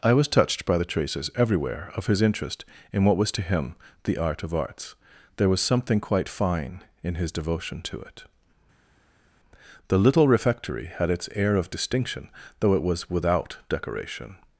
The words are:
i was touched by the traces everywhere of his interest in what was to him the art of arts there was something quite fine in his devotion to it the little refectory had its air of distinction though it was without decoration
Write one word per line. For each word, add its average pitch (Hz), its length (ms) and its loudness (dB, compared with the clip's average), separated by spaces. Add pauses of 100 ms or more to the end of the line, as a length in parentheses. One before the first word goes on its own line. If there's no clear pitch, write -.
i 117 100 6
was 143 140 4
touched - 380 2
by 87 140 2
the 85 80 0
traces 71 500 -4
everywhere 87 640 0
of 85 100 -6
his 101 140 2
interest - 420 0 (300)
in 101 100 2
what 98 140 6
was 104 160 0
to - 80 -4
him 85 340 -2 (300)
the - 120 0
art 78 280 -2
of 82 100 -6
arts - 400 -6 (400)
there 98 140 4
was 92 120 2
something 123 380 0
quite 98 300 0
fine 85 560 -4 (180)
in 85 140 -4
his 85 160 -2
devotion 80 500 -4
to - 200 -8
it - 200 -20 (1700)
the 95 100 4
little 135 300 6
refectory 107 580 0
had 85 240 -2
its 87 240 -2
air 101 220 2
of 87 140 -2
distinction - 600 -4 (300)
though 98 140 4
it 78 80 2
was 85 280 -2
without 87 460 0 (120)
decoration 60 680 -8 (240)